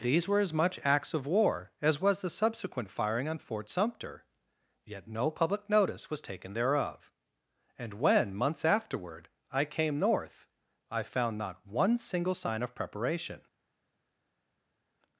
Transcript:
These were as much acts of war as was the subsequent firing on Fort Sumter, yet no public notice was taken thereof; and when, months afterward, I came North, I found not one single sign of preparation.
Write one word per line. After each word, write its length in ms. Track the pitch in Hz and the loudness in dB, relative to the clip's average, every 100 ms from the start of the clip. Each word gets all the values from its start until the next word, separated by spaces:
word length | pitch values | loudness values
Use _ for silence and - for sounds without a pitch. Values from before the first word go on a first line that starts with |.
These 260 | 123 156 175 | 2 2 2
were 120 | 202 | 0
as 120 | 196 | 2
much 280 | 156 175 - | 2 0 0
acts 300 | 139 143 - | 2 2 2
of 140 | 151 131 | -4 0
war 460 | 190 190 85 92 _ | 2 2 0 -8 _
as 220 | 151 143 | 0 2
was 220 | 190 190 | 2 2
the 60 | 180 | -2
subsequent 600 | - 220 226 - - 101 | 0 0 0 -6 -4 -6
firing 380 | - 107 113 147 | -2 0 0 -2
on 100 | 160 | -6
Fort 320 | - 107 104 | -4 -6 -2
Sumter, 560 | - 226 - 80 71 _ _ _ _ _ _ | 0 0 -2 -10 -10 _ _ _ _ _ _
yet 240 | - 101 98 | -12 -12 -8
no 220 | 110 135 | -2 -2
public 400 | - 160 202 - | 0 0 0 2
notice 400 | 214 175 92 - | 2 2 -2 -6
was 120 | 151 | -8
taken 320 | - 95 95 | -6 -8 -6
thereof; 580 | 107 123 143 95 76 _ _ _ _ _ _ _ - | 0 2 2 0 -6 _ _ _ _ _ _ _ -10
and 160 | 117 | -10
when, 400 | 101 147 220 107 | 0 4 4 4
months 320 | 98 131 - | 0 0 2
afterward, 640 | 160 202 - 107 87 82 - _ _ | 2 2 0 -6 -6 -12 -18 _ _
I 120 | 135 | -2
came 360 | 151 - 156 147 | -2 0 0 2
North, 480 | 202 165 80 - _ _ _ _ _ | 2 2 -2 -14 _ _ _ _ _
I 140 | 113 | -4
found 340 | 107 127 120 107 | -2 0 0 0
not 300 | 101 87 98 | -4 -6 -4
one 320 | 110 190 240 | 2 4 4
single 340 | - 180 175 | 0 0 0
sign 320 | 185 113 110 | 0 -2 -2
of 120 | 120 | -2
preparation. 680 | - 90 104 120 165 - 87 _ _ _ _ _ _ _ _ _ _ _ _ _ _ _ _ _ | -2 -4 -2 -2 -2 -6 -10 _ _ _ _ _ _ _ _ _ _ _ _ _ _ _ _ _